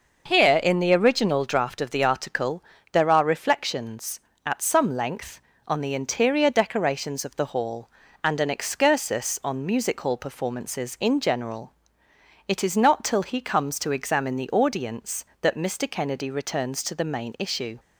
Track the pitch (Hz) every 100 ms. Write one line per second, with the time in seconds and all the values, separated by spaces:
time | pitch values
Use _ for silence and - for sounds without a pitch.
0 | _ _ - 359 185 151 - 180 180 180
1 | 226 254 208 139 139 139 123 - 139 139
2 | 135 131 - - 127 165 _ - _ 170
3 | 160 160 151 160 - 285 - 139 113 113
4 | - - _ _ 147 143 - 320 240 123
5 | 120 180 - - _ _ - 151 139 139
6 | 135 - 233 294 294 240 208 220 156 139
7 | 151 139 139 - 143 127 113 117 117 _
8 | _ _ 156 151 147 139 - - 277 302
9 | - 110 - - 139 131 147 240 226 -
10 | 147 123 139 - 127 123 - - 123 -
11 | 214 277 180 120 117 113 123 _ _ _
12 | _ _ _ _ - 196 190 202 254 -
13 | - 208 180 254 254 - 143 - 156 139
14 | - 147 131 131 131 185 - 175 120 117
15 | - - - _ 165 156 180 - 185 -
16 | 147 135 135 139 - 151 127 135 - 165
17 | 160 135 117 - - - 120 113 _